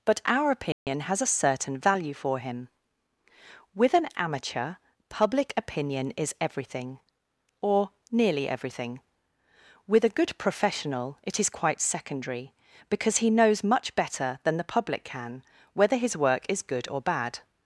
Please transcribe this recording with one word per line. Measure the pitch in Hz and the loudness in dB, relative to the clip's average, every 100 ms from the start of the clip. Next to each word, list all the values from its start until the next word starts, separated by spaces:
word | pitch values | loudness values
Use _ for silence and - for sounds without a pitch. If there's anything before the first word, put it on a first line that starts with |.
But | - 214 | 2 0
our | - 254 294 | 0 2 2
opinion | 262 - - - 139 | 0 -4 -6 -6 -6
has | 147 196 | -2 -2
a | 254 | 0
certain | - 143 135 - 135 | 2 2 2 -4 0
value | 196 196 156 | 2 2 -2
for | 143 143 131 | -4 -2 -2
him. | 127 123 123 _ _ _ _ _ _ _ - - _ | -4 -10 -12 _ _ _ _ _ _ _ -20 -20 _
With | 190 254 | 2 4
an | 349 320 | 4 0
amateur, | - 170 143 - 123 131 180 _ _ _ | -4 -4 -4 -4 -4 -6 -8 _ _ _
public | - 214 262 269 | 0 2 2 0
opinion | - - - 143 135 131 | -4 -4 -4 -4 -4 -4
is | - 151 - | -4 -6 -2
everything, | 160 - 127 131 127 135 _ _ _ _ _ _ | -4 -4 -8 -10 -10 -14 _ _ _ _ _ _
or | 202 202 202 _ _ | 2 2 2 _ _
nearly | 233 220 147 135 | 2 2 2 -2
everything. | 127 127 - 120 127 _ _ _ _ _ _ - _ - | -4 -6 -6 -8 -10 _ _ _ _ _ _ -20 _ 2
With | 220 | 4
a | 226 | 4
good | - 330 - | 2 0 0
professional | 202 - 208 - 151 131 123 139 | -2 2 0 0 -4 -4 -4 -8
it | - - | -6 -2
is | 196 | -2
quite | - 160 - | 0 0 0
secondary, | - - - 139 127 123 131 _ _ - _ | -2 -4 -6 -8 -6 -8 -10 _ _ -20 _
because | 208 226 - | 0 0 2
he | 226 | 4
knows | 226 220 214 | 6 6 4
much | 202 - - | 2 0 0
better | - 160 - 131 131 | -4 -4 -2 -4 0
than | 160 160 | -2 -2
the | |
public | 170 233 226 139 | 0 0 0 -6
can, | - 131 120 131 _ _ _ | -6 -10 -10 -12 _ _ _
whether | - 202 254 | 2 4 4
his | 240 165 | 0 2
work | 139 131 - | 4 2 0
is | 190 | -4
good | - 127 - | -2 -4 -4
or | 139 | -4
bad. | 180 156 120 - _ _ | -2 -2 -2 -6 _ _